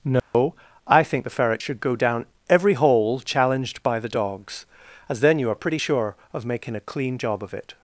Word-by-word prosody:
No, 130 +1 +1 0.3
I 155 - +8
think 140 -4 -4
the - - -8
ferret 115 -4 0
should 140 -7 -7
go 130 -3 0
down 120 0 0 0.2
every 190 +3 +6
hole 125 -5 +3
challenged 130 -1 0
by 115 - 0
the 120 +1 -7
dogs, 100 -2 -5 0.4
as - - -5
then 155 +1 +6
you 125 -4 -1
are 105 - -1
pretty 160 +4 -3
sure 105 - -1 0.2
of - - -8
making 120 -1 -6
a 105 - -7
clean 130 -3 -5
job 110 -5 -4
of - - -12
it. - - -12
125 Hz, 205 wpm, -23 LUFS, 115-140 Hz, 0.4 s, I